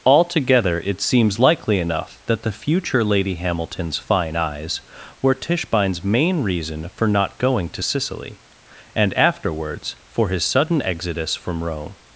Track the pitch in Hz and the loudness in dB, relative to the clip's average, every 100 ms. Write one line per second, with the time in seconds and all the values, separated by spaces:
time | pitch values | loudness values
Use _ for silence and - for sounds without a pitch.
0 | 131 147 175 160 127 127 98 85 98 95 | 6 4 4 0 2 4 4 0 -2 -4
1 | - 127 107 101 131 170 - 98 82 80 | 2 4 4 4 4 4 0 0 0 -2
2 | 82 - - 113 110 - - 170 - 127 | -6 -12 -4 -2 -2 -4 -2 -2 0 0
3 | 107 101 95 85 90 85 80 - 85 - | 2 2 0 -2 -2 -2 -4 -4 -6 -6
4 | - 98 82 82 80 73 78 - - - | 0 0 0 -2 -2 -4 -8 -10 -10 -20
5 | - - 135 131 - 170 156 107 98 85 | -20 -2 0 0 -2 -4 0 2 2 0
6 | 95 113 170 180 107 87 80 78 82 - | 0 2 2 0 0 -2 -4 -6 -8 -2
7 | 110 101 98 - 127 120 85 - 90 139 | 2 2 0 0 0 0 -2 -6 -4 -4
8 | - - - 107 _ _ - - - - | -4 -8 -10 -16 _ _ -20 -20 -8 0
9 | 101 - 156 - 95 78 76 80 - - | 0 4 2 2 -4 -4 -6 -6 -10 -14
10 | - - 101 90 - 131 156 165 - 85 | -8 -2 0 0 0 0 2 0 0 -4
11 | 87 82 78 - - 85 82 78 76 98 | -4 -4 -4 -6 -4 -4 -4 -4 -8 -14
12 | - | -20